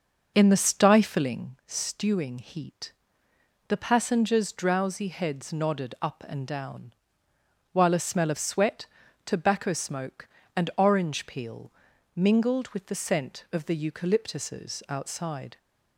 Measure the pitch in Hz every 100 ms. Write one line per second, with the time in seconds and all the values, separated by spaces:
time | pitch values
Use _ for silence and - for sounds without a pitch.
0 | _ _ _ 208 202 196 - - 202 214
1 | 202 185 131 113 123 - _ - - -
2 | 208 202 135 123 - 156 131 _ - _
3 | _ _ _ _ _ _ _ 202 - 240
4 | - 240 220 226 196 - 180 185 190 180
5 | 202 - 165 139 - 156 156 143 127 -
6 | 160 _ - 143 127 143 135 127 120 _
7 | _ _ _ _ _ _ _ 185 175 170
8 | - 185 160 147 - - 214 - - _
9 | _ _ - 190 196 202 - 160 - 139
10 | 131 - - _ _ - 170 - 196 202
11 | 170 139 - 143 117 117 120 _ _ _
12 | _ - 196 226 233 254 240 196 - 196
13 | - 170 131 - - 170 151 165 156 -
14 | 175 220 - 147 - - - - - 139
15 | - - 170 143 127 - _ _ _